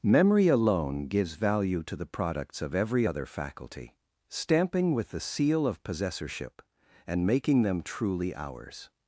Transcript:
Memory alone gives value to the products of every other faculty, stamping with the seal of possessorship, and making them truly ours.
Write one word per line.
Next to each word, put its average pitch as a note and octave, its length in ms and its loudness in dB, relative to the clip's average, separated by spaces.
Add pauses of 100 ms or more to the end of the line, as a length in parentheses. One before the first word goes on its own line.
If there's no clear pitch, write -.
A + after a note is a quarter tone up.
Memory F#3 440 6
alone F2+ 580 2
gives E2+ 300 -2
value G2 480 0
to F#2+ 120 -8
the D#2+ 120 -8
products E2 560 -6
of D2 100 -6
every A2 320 0
other D2 220 -2
faculty, C2+ 720 -12 (320)
stamping F3+ 640 0
with A2+ 180 -2
the E2+ 80 -6
seal D3 480 0
of G2 160 -4
possessorship, D#2+ 800 -6 (440)
and F2+ 220 0
making C3 360 4
them F#2 180 0
truly F#2 520 -2
ours. B1+ 560 -12 (180)